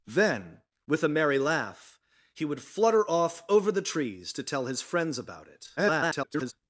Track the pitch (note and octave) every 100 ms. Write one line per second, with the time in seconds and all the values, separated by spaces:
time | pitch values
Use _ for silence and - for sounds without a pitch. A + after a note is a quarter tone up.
0 | - C3 G#3 A#2+ F2 E2+ _ _ - D#3
1 | D#3 D3+ D3+ C3+ C#3 D#3+ G#2+ - - _
2 | _ _ _ - D3+ C#3 - - A3 A3
3 | G#3+ E3+ E3+ - - G#3 G3+ F#3+ - E3
4 | B2+ F#2 A#2 - B2 C#3+ B2+ B2+ - F3
5 | E3 B2+ G2 E2 D2+ - - - G3+ D#3
6 | E3 D3 C3+ D3 B2+ -